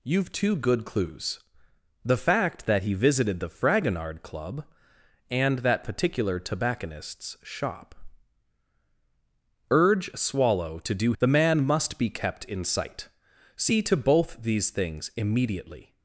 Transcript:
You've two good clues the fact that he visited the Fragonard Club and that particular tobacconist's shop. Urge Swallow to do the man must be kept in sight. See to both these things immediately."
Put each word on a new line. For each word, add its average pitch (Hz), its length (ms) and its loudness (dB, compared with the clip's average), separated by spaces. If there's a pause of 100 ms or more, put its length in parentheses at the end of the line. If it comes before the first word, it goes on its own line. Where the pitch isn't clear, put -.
You've 180 280 0
two 208 240 0
good 123 300 2
clues - 560 -4 (600)
the 123 140 2
fact 185 480 0
that 101 160 2
he 101 140 -2
visited 110 440 2
the 85 100 -6
Fragonard 95 760 -2
Club 87 420 -10 (640)
and 131 300 2
that 120 240 2
particular 107 560 -2
tobacconist's 87 1040 -6
shop. - 500 -10 (1800)
Urge 180 460 4
Swallow 90 640 0
to - 160 -2
do 113 260 2
the 127 60 6
man 156 360 4
must 147 360 0
be 113 120 2
kept - 340 -6
in 95 200 -6
sight. - 440 -6 (460)
See 220 280 2
to 208 120 2
both 156 460 2
these 110 300 0
things 80 460 -4
immediately." 107 880 -2